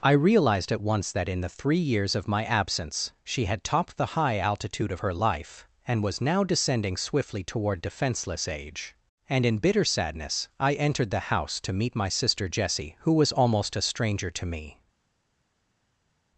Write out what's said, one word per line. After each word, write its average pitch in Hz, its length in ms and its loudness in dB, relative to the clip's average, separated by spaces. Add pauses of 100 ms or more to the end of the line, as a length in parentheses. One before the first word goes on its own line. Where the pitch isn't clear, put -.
I 139 100 8
realized 143 580 4
at 104 100 0
once 104 320 0
that 90 160 0
in 92 140 -2
the 87 80 -2
three 156 300 0
years 110 360 2
of 101 140 -2
my 107 160 0
absence 101 680 -2 (140)
she 117 220 -2
had 107 180 -4
topped - 320 -2
the - 180 -2
high 131 240 0
altitude 101 540 -2
of 90 80 -6
her 95 160 -2
life 90 520 -2 (220)
and 113 140 2
was 98 180 -2
now 175 240 2
descending 113 540 0
swiftly 120 440 -2
toward 104 380 -2
defenseless - 680 -4
age, 73 480 -10 (320)
and 127 200 2
in 113 100 2
bitter 110 300 2
sadness - 640 -4 (100)
I 139 140 2
entered 139 340 0
the 98 240 -2
house 80 280 -2
to 98 120 -4
meet 113 240 -2
my 98 140 0
sister - 360 -2
Jessie 87 540 -4
who 160 140 2
was 143 180 4
almost 117 420 2
a 104 60 -2
stranger 104 520 -2
to - 120 -6
me. 78 380 -8 (1600)